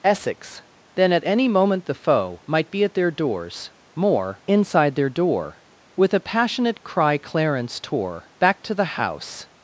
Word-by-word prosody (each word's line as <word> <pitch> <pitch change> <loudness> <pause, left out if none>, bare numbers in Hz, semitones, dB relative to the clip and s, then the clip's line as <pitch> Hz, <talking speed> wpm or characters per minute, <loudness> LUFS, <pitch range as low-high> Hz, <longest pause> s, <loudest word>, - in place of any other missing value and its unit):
Essex! 200 +1 -1 0.3
Then 185 -1 +4
at 170 - +3
any 210 +10 +2
moment 190 -4 +2
the 145 - -3
foe 90 -8 0
might 160 +1 0
be 200 +1 0
at 205 - -1
their 175 -2 +2
doors; 140 - -5 0.2
more, 100 - 0
inside 180 -8 +3
their 140 -2 0
door. 175 +7 -2 0.3
With 190 0 +4
a - - +4
passionate 230 +3 -1
cry, 150 -4 +1
Clarence 145 -5 -2
tore 90 -2 -6
back 185 +2 +4
to 215 - -4
the 205 -4 -2
house. - - -6
175 Hz, 160 wpm, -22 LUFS, 145-200 Hz, 0.3 s, Then